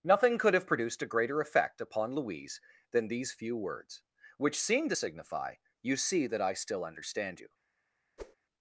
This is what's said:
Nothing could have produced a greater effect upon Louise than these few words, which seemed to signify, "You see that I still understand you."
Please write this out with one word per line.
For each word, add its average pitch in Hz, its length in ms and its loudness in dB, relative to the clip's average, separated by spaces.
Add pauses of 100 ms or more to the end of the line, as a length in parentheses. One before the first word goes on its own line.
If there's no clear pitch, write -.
Nothing 202 360 6
could 202 160 6
have 135 100 2
produced 120 380 -2
a 113 80 -8
greater 120 300 2
effect - 380 2
upon 110 360 -2
Louise 87 440 -6 (300)
than 113 180 2
these 120 240 -4
few 113 240 -6
words, 90 460 -8 (380)
which 147 200 0
seemed 277 300 0
to 180 80 0
signify, 78 640 -6 (260)
"You 131 140 0
see 139 320 0
that 107 120 -2
I 95 140 2
still 92 300 -4
understand 82 560 -8
you." - 100 -20 (1120)